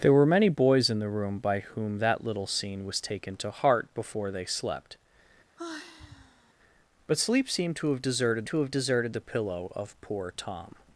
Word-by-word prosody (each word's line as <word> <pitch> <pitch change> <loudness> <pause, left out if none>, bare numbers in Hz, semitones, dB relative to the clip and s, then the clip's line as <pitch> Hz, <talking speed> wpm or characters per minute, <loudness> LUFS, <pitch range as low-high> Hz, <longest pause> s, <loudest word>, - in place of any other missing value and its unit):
There - - +8
were 140 +1 +9
many 195 +7 +7
boys 130 -5 +6
in 110 -2 -1
the 105 -1 -3
room 100 -1 -3
by 100 0 0
whom 105 +1 -6
that 115 +1 +2
little 105 -4 -5
scene 95 -1 -3
was 100 0 -2
taken 95 -1 -7
to 105 - -5
heart - - +3
before 105 -2 -6
they 95 -2 -7
slept. - - -5 2.1
But 155 - +1
sleep 255 - +3
seemed 170 -3 -1
to 150 - -1
have 130 -3 -1
deserted 120 -4 0
to 160 - -1
have 140 -3 -1
deserted 125 -4 0
the 115 - -4
pillow 95 -8 -5
of 100 0 -10
poor 95 -3 -7
Tom. - - -10
115 Hz, 180 wpm, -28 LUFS, 100-135 Hz, 2.1 s, were